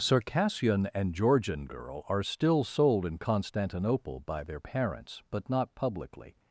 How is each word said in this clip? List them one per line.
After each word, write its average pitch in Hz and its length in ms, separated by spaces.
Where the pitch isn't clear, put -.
Circassian 123 920
and 98 220
Georgian 101 500
girl 64 440
are 98 140
still 156 420
sold 117 420
in 82 120
Constantinople 101 1000
by 76 220
their 73 180
parents, - 760
but - 180
not 127 260
publicly. 82 640